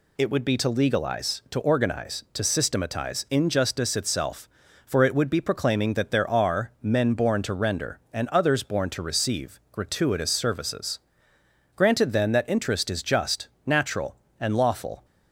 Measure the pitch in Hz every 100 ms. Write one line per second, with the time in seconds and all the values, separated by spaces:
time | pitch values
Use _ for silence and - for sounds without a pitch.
0 | _ - 127 139 127 127 131 120 139 113
1 | 67 62 - - _ 131 143 151 117 -
2 | - - _ - 107 - 139 107 87 82
3 | 65 - - 139 165 139 127 - 120 107
4 | - 95 73 - - _ _ - _ 135
5 | 131 135 147 165 - 185 131 107 107 110
6 | 98 110 - 117 98 87 117 _ 110 120
7 | 120 117 117 107 98 92 110 92 64 -
8 | _ 113 120 175 165 135 - 104 92 -
9 | 82 - - 95 65 - _ - 95 -
10 | 156 90 80 - 120 92 - - - -
11 | _ _ _ _ _ _ _ - 196 226
12 | 165 107 104 120 - 214 - 98 - 87
13 | - 131 73 - - _ - 151 143 -
14 | 67 - _ _ 113 107 123 101 - -
15 | _ _ _